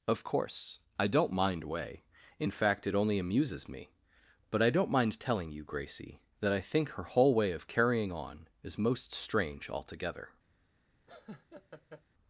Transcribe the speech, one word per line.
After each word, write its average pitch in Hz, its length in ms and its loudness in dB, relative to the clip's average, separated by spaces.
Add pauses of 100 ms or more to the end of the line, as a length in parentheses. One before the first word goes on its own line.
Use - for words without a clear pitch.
Of - 160 0
course, - 560 -4 (180)
I 101 100 2
don't 135 240 2
mind 92 320 2
way - 400 -6 (360)
in 101 120 0
fact, 101 360 2
it 95 80 0
only 104 240 4
amuses 92 500 0
me 67 200 -10 (600)
but 107 120 0
I 117 100 6
don't 170 180 2
mind 120 300 2
telling 92 320 -2
you, 76 120 -8
Gracie, - 580 -8 (200)
that 101 100 2
I 98 80 2
think 156 300 0
her - 140 -8
whole 127 320 6
way 107 160 4
of - 160 -6
carrying 117 440 2
on 76 360 -8 (160)
is - 160 -8
most 120 340 0
strange 76 560 -2
altogether." 82 640 -6 (2000)